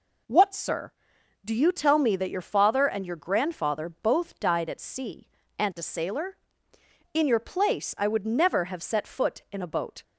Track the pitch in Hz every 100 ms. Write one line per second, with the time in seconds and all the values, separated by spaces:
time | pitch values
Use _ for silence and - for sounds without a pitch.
0 | _ _ - 254 392 - - 131 - _
1 | _ _ _ _ 202 226 311 359 294 302
2 | 262 190 185 185 - 202 208 254 277 202
3 | 180 170 - 202 302 - 151 151 160 165
4 | 220 302 339 - 190 170 165 - - -
5 | 254 - _ _ _ - 208 175 160 -
6 | 170 233 370 - _ _ _ _ _ _
7 | _ 320 302 226 - 349 403 - - -
8 | 208 220 208 240 359 214 175 180 - 214
9 | - - 214 - _ 196 175 151 123 -
10 | _